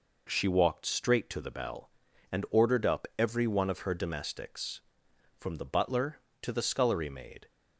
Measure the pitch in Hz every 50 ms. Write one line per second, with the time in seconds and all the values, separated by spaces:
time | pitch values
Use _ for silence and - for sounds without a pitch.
0 | _ _ _ _ _ - - - - 98 90 92 87 82 82 - - - - -
1 | - 117 123 120 - _ - 82 65 67 62 65 64 58 58 58 - _ _ _
2 | _ _ _ - _ _ - 98 98 - - 110 117 113 123 120 101 90 78 -
3 | - - _ - 117 113 113 120 120 113 104 98 95 95 92 - - 95 90 85
4 | 95 85 80 73 73 - - - - - _ - - - - - _ _ _ _
5 | _ _ _ _ _ _ _ _ - 92 82 73 - 67 - 87 - - 127 123
6 | 131 151 151 - _ _ _ _ - - 110 120 113 - - - 127 120 107 85
7 | 78 73 69 65 60 57 - - - _ _ _ _ _ _